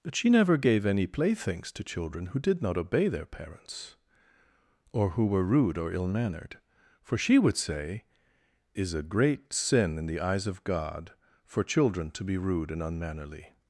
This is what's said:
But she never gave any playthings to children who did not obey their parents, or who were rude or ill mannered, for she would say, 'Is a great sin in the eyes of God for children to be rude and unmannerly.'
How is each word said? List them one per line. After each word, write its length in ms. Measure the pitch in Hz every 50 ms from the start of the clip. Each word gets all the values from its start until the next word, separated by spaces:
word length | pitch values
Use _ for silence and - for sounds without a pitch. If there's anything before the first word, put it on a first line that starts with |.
| _
But 120 | 170 -
she 140 | - - 240
never 280 | 240 226 208 175 170
gave 280 | 143 135 127 113 107 101
any 200 | 104 98 101 95
playthings 640 | - - 135 151 202 226 - - - 87 87 - - -
to 100 | - -
children 440 | - - 90 85 78 73 85 90
who 120 | 90 - 135
did 220 | 139 196 196 170
not 160 | 156 95 87
obey 300 | 87 85 90 - 143 196
their 180 | 196 113 76 -
parents, 720 | _ - - 80 78 82 - _ - - - - - - _ _ _ _ _ _ _ _ _ _ _ _ _ _ _ _ _ _ _
or 200 | - 113 101 95
who 160 | 82 117 110
were 160 | 104 101 95 92
rude 340 | 92 117 151 131 90 76
or 160 | 82 82 82 87
ill 140 | 87 90
mannered, 500 | 90 98 110 120 107 80 - 62 - - - _ _ _ _ _ _ _ _ _
for 140 | - 120
she 200 | 110 - - 254
would 200 | 277 214 120 -
say, 480 | - - - 78 73 73 80 95 110 _ _ _ _ _ _ _ _ _ _ _ _ _ _ _ -
'Is 160 | 95 90 82
a 80 | 78
great 500 | 76 80 98 104 131 151 143 - _ _
sin 460 | - - - - 139 123 104 82 80 80
in 80 | 80
the 160 | 80 80 80
eyes 240 | 82 92 95 98 98
of 180 | 107 92 95 _
God 480 | - 92 82 78 76 - 76 85 - - _ _ _ _ _ _
for 180 | _ - 113
children 480 | 98 - - 160 147 117 90 90 80 78
to 120 | - - 98
be 140 | 95 95 90
rude 340 | 92 95 92 82 78 78
and 100 | 82 82
unmannerly.' 680 | 82 80 82 82 85 80 78 78 73 73 76 80 80 - _ _ _